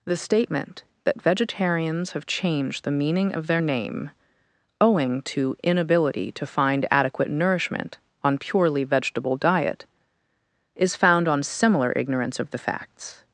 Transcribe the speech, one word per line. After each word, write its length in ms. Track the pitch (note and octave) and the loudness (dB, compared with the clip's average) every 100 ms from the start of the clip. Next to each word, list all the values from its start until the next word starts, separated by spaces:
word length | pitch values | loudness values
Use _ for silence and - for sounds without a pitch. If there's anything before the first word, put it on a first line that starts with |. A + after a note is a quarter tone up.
The 120 | - F3 | -4 -4
statement 640 | - A3 A#3 C#3+ - - _ _ | -2 -2 -2 -4 -8 -16 _ _
that 180 | - - | -4 0
vegetarians 880 | E3 F#3+ A#3 - F#3 E3+ D#3+ E3 F3+ | 0 0 -2 -2 -2 0 -2 -4 -4
have 140 | D3 | -8
changed 580 | - - F3+ D3+ C3 - | -6 -4 0 0 -2 -4
the 80 | - | -2
meaning 420 | C#3+ D3 F3+ G3 | 0 0 0 0
of 140 | - D#3+ | -2 -2
their 140 | E3 | 0
name, 520 | D#3+ B2+ G#2 - D3+ _ _ _ _ _ _ _ | 0 -2 -4 -8 -10 _ _ _ _ _ _ _
owing 420 | A3 F#3+ C3 B2+ | 4 4 2 -2
to 320 | - - C3 - | -4 -2 -2 0
inability 720 | F3 F3+ D#3+ E3+ D3 - G2 | 0 0 4 4 2 0 -6
to 140 | - C#3 | -6 -4
find 420 | - C3+ C#3 - | 0 2 2 2
adequate 400 | C#3+ C3 - C#3 | 2 2 -2 -2
nourishment 680 | D3 F#3 F3+ - - - - _ _ | 0 0 0 -2 -6 -8 -14 _ _
on 140 | C#3+ C#3 | -2 -2
purely 460 | - G3 E3+ C#3+ | -2 2 2 0
vegetable 520 | C3+ C3+ - - C3 C3 | 0 0 0 -4 -4 0
diet, 500 | D#3+ F#3 C#3+ - - _ _ _ _ _ _ _ _ - | 2 2 0 -4 -16 _ _ _ _ _ _ _ _ -2
is 200 | F#3 - | -2 4
found 320 | F#3 F3 E3 | 4 6 4
on 160 | C#3+ | 0
similar 480 | D3 - A3+ F3 B2+ | -2 2 4 4 2
ignorance 460 | - B2+ C3 B2 - | 0 0 -2 -2 -4
of 120 | B2 | -6
the 60 | - | -6
facts. 680 | - - - _ - - _ | -6 -6 -10 _ -20 -20 _